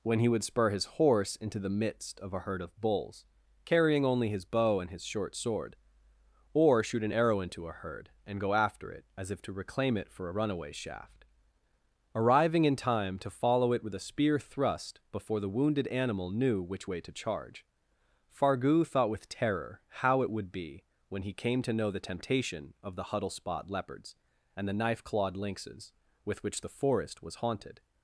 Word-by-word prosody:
When 115 0 +2
he 120 - +5
would 115 -3 +3
spur 115 +1 +3
his 100 -3 0
horse 105 -11 +4
into 110 -1 -6
the 100 -1 -4
midst 105 +2 -3
of 100 -1 -10
a 95 - -2
herd 95 +1 -5
of 85 +3 -12
bulls, 110 -2 -2 0.4
carrying 155 -4 +5
only 125 -3 +3
his 100 -3 -4
bow 110 -1 +3
and 90 -1 -7
his 90 -2 -10
short - - -4
sword, - - -3 0.8
or 150 -7 +7
shoot 115 +1 -2
an 105 -1 -1
arrow 115 -3 +4
into 85 -2 -8
a - - -10
herd, - - -12 0.2
and 100 -1 -7
go 100 0 0
after 105 -1 +2
it - - -16
as 95 +1 -7
if 100 -3 -6
to 110 - -10
reclaim 115 +5 -1
it 95 - -7
for 90 -2 -9
a - - -5
runaway 95 -7 -3
shaft, - - -11 0.9
arriving 155 +9 +6
in 145 -2 +5
time 110 -7 0
to 100 - -9
follow 120 +3 +3
it 120 - 0
with 105 -3 -7
a - - -6
spear 145 +5 +2
thrust - - -3
before 110 -1 -3
the 100 - -3
wounded 140 +6 +2
animal 115 -8 -1
knew 115 0 +2
which 95 +2 -8
way 90 -3 -4
to - - -14
charge, - - -6 0.6
Fargu 140 +4 +4
thought 130 -6 +2
with 110 -2 -6
terror - - -2
how 130 0 +3
it 105 - 0
would 105 -4 -5
be 90 -4 -10 0.2
when 95 0 -7
he 100 0 -7
came 120 +6 0
to 120 - -1
know 110 -1 +1
the 100 -1 -5
temptation 90 - -3
of 100 -2 -10
the 95 - -7
huddle 105 -2 -1
spot - - -6
leopards, - - -8 0.4
and 100 +1 -4
the 100 - -2
knife 115 +2 0
clawed 95 -3 -1
lynxes, 100 -2 -8 0.3
with - - -5
which - - -3
the - - -10
forest - - -1
was 80 - -11
haunted. 115 -4 -4
105 Hz, 195 wpm, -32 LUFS, 95-120 Hz, 0.9 s, or